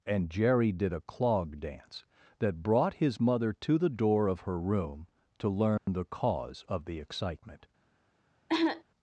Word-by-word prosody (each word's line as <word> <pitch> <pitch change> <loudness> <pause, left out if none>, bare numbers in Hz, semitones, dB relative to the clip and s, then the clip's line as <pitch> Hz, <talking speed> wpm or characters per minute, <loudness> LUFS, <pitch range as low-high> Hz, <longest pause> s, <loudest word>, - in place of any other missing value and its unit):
and 95 -5 -1
Jerry 115 +4 +4
did 95 0 -1
a 80 - -5
clog 95 -12 -1
dance - - -11 0.3
that 80 0 -1
brought 120 - +3
his 145 -9 +1
mother 120 -2 +2
to 155 0 +3
the 175 +1 +2
door 105 -5 +3
of 95 -2 -1
her 90 -2 -4
room 85 -5 -2 0.3
to 105 - -1
learn 105 0 +1
the 90 -1 -3
cause - - -3
of 75 - -4
the 85 -2 -8
excitement. 75 - -8
105 Hz, 155 wpm, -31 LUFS, 85-115 Hz, 0.3 s, Jerry